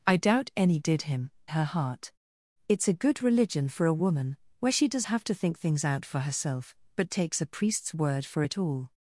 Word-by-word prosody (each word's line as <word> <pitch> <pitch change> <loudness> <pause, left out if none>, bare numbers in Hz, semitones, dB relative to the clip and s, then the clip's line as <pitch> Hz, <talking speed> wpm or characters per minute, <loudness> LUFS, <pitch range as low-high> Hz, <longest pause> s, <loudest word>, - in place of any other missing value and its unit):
I 190 -1 +7
doubt 215 +10 +3
any 180 -5 +4
did 160 -2 +2
him, 135 -3 -4 0.2
her 155 +1 0
heart. 140 -5 -4 0.6
It's 205 -1 +3
a 200 - +5
good 265 - +1
religion 235 - +3
for 150 +5 0
a 165 - +4
woman, 150 -6 0 0.2
where 250 +1 +2
she 295 +3 +5
does 260 -6 -1
have 225 +1 -1
to 215 - -1
think 175 -3 -2
things 155 -2 0
out 140 -1 0
for 140 - -4
herself, 135 -1 -3 0.2
but 195 -3 -1
takes 175 -4 0
a - - 0
priest's 210 +6 -1
word 140 -4 -1
for 155 - -2
it 150 +6 -1
all. 135 -9 -3
165 Hz, 210 wpm, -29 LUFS, 140-205 Hz, 0.6 s, I